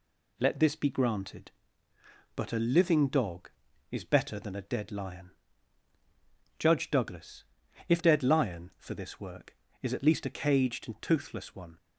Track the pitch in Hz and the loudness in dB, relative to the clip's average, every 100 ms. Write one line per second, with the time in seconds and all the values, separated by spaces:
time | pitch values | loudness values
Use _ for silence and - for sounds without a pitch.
0 | _ _ _ _ 127 139 156 - 143 139 | _ _ _ _ -2 2 2 2 -2 2
1 | 123 107 95 92 - _ _ _ _ _ | 0 0 -4 -12 -16 _ _ _ _ _
2 | - - _ - 110 113 117 143 180 156 | -20 -20 _ -6 -2 -2 2 2 4 4
3 | 143 143 104 85 - _ _ _ _ 117 | 4 2 0 -6 -16 _ _ _ _ -8
4 | - 143 - 104 104 101 98 117 98 104 | 2 2 2 -8 -6 -8 -4 -6 -4 -6
5 | 95 87 92 _ _ _ _ _ _ _ | -6 -10 -16 _ _ _ _ _ _ _
6 | _ _ _ _ _ _ 160 160 - 139 | _ _ _ _ _ _ 2 2 2 0
7 | 120 87 - - _ _ _ - - 170 | -2 -10 -16 -20 _ _ _ -20 -2 4
8 | 170 151 127 156 110 85 87 _ - 98 | 4 4 4 2 2 -4 -12 _ -10 -8
9 | 92 - 95 87 - _ _ _ 117 123 | -8 -8 -10 -10 -16 _ _ _ -6 0
10 | 147 151 143 - 147 139 131 - - - | 2 2 -2 -4 0 2 2 -2 -10 -12
11 | - 156 - 101 - - 87 85 _ | 0 0 0 -12 -10 -14 -14 -16 _